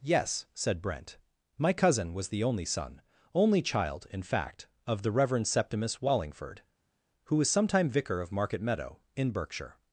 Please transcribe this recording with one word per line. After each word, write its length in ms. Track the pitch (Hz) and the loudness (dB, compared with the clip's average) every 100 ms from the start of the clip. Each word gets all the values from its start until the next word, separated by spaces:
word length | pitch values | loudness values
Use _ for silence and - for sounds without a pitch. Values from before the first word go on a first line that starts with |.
"Yes," 440 | 139 165 - - - | 2 2 2 -6 -8
said 260 | - 123 87 | -4 -2 -2
Brent. 380 | 98 71 - - _ _ _ - | -4 -8 -12 -20 _ _ _ -2
"My 140 | 160 | 0
cousin 420 | 190 185 120 85 | 4 4 4 0
was 140 | 87 92 | -6 -4
the 140 | 104 | 0
only 220 | 117 110 | 0 0
son 380 | 82 - 67 69 _ _ _ | -2 -4 -6 -12 _ _ _
only 260 | 170 220 202 | 2 4 4
child, 460 | - 110 80 71 - | 2 0 0 -4 -8
in 140 | 95 | -10
fact 440 | 92 110 71 - - _ - | -2 -2 -2 -10 -20 _ -4
of 160 | 104 | -2
the 80 | 110 | 0
Reverend 360 | 110 135 127 107 | 2 2 2 2
Septimus 540 | 117 - 107 113 - | 0 0 -2 -4 -2
Wallingford, 640 | 131 127 78 - 71 101 _ _ _ _ _ _ | 0 0 -2 -10 -14 -14 _ _ _ _ _ _
who 100 | - | 0
was 160 | 151 143 | 2 4
sometime 380 | 202 214 190 165 | 2 4 4 4
Vicar 320 | 127 - 90 | 0 0 -4
of 100 | 87 | -2
Market 300 | 98 104 95 | -2 -2 -2
Meadow, 400 | 113 104 67 - _ - | -2 -2 -6 -12 _ -2
in 160 | 131 | -2
Berkshire. 420 | 101 80 - 64 - _ | 0 -4 -8 -12 -14 _